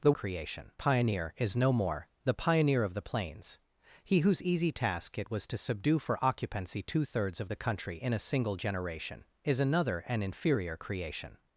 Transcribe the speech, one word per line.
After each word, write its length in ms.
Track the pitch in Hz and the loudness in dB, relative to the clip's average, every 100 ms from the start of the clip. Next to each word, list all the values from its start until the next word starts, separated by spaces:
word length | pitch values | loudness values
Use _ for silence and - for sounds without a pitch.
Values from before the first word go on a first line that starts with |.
The 100 | 147 | 6
creation 600 | 143 98 90 78 - - - | 4 0 -4 -6 -8 -12 -2
pioneer 580 | 143 127 117 98 82 - | 2 4 4 2 -2 -2
is 180 | 110 117 | 0 4
no 160 | 131 | 4
more; 360 | 123 92 73 - _ | 4 2 -2 -6 _
the 120 | - | -2
pioneer 500 | 120 - 160 151 131 | 0 2 4 4 4
of 100 | 104 | 2
the 80 | 95 | -2
plains, 560 | - 117 85 - - - _ _ _ - | -4 -4 -4 -8 -12 -14 _ _ _ -20
he 160 | - 185 | 2 4
whose 200 | 175 175 | 4 2
easy 300 | 180 175 170 | 2 2 2
task 480 | - 113 87 - - | 2 -2 -2 -4 -6
it 100 | 104 | -4
was 160 | 107 - | -4 -2
to 80 | 117 | -2
subdue 420 | - 110 143 156 | -2 0 2 0
for 260 | - 113 | 0 0
occupancy 580 | 131 - 110 104 92 104 | 0 -2 -6 -4 -4 -6
two 220 | - 156 | -2 -2
thirds 360 | 143 117 98 87 | 0 -2 -2 -4
of 100 | 92 | -6
the 80 | 104 | -4
country 400 | - 101 - 85 | -2 -4 -6 -6
in 160 | 123 | -2
a 80 | 113 | -2
single 380 | - 135 110 95 | 0 0 0 -2
generation, 680 | 107 98 90 80 - - - _ - | -2 -2 -4 -6 -10 -12 -18 _ -2
is 120 | 127 | 2
another 460 | 135 165 139 87 - | 2 2 0 -2 -2
and 160 | 117 | -2
inferior 540 | 98 - 170 127 87 80 | -2 -2 0 2 0 -6
creation. 640 | - 98 80 - - - _ | -6 -6 -4 -8 -12 -18 _